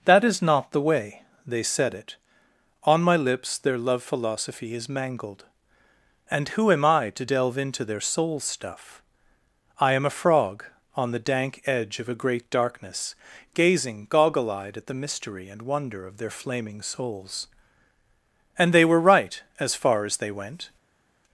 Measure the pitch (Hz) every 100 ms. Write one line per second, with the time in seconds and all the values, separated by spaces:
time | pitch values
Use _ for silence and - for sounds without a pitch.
0 | - 190 233 185 165 143 - 151 147 151
1 | 104 - _ _ - 117 110 - 127 98
2 | - - _ _ _ _ _ _ - 160
3 | 175 170 127 127 - - 143 127 123 123
4 | - 139 113 107 - - 113 120 117 135
5 | 131 120 107 98 - _ _ _ _ _
6 | _ _ _ 147 147 - 220 156 147 160
7 | 110 - 127 135 127 127 139 - 107 107
8 | - - 165 151 - - 95 - - -
9 | _ _ _ _ _ _ _ - 135 135
10 | 139 - 180 156 101 101 - _ _ -
11 | 123 117 113 131 131 - - 127 107 -
12 | 117 117 127 123 _ 127 120 - 92 -
13 | - - - - _ - 170 175 127 107
14 | 104 156 156 147 113 98 98 110 - 131
15 | 139 - - 95 95 104 120 143 135 101
16 | 92 101 110 - 139 123 110 104 - -
17 | 123 101 95 - - _ _ _ _ _
18 | _ _ _ _ _ - 175 170 165 165
19 | 175 185 95 - - - 135 - 139 110
20 | 104 - 107 101 101 160 - _ _ _
21 | _ _ _